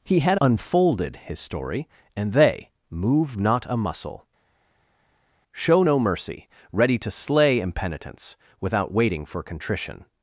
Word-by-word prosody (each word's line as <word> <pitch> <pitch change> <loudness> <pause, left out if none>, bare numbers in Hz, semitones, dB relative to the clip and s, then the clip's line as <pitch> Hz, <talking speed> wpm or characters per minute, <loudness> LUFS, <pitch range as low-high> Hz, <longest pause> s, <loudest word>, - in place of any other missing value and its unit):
He 185 -2 +3
had 185 +5 +3
unfolded 160 +7 +2
his - - -9
story, 65 - -4 0.3
and 105 0 -3
they - - +4 0.2
move 125 - 0
not 110 +4 +1
a 125 - -1
muscle, 105 -5 -5 1.2
show 170 +3 +4
no 150 -6 +4
mercy, 95 -7 -3 0.2
ready 120 +6 +3
to 105 0 -5
"slay 140 +4 +4
impenitence" 85 -4 -6 0.2
without - - -2
waiting 100 -9 +1
for - - -8
contrition. - - -7
115 Hz, 130 wpm, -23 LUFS, 95-145 Hz, 1.2 s, they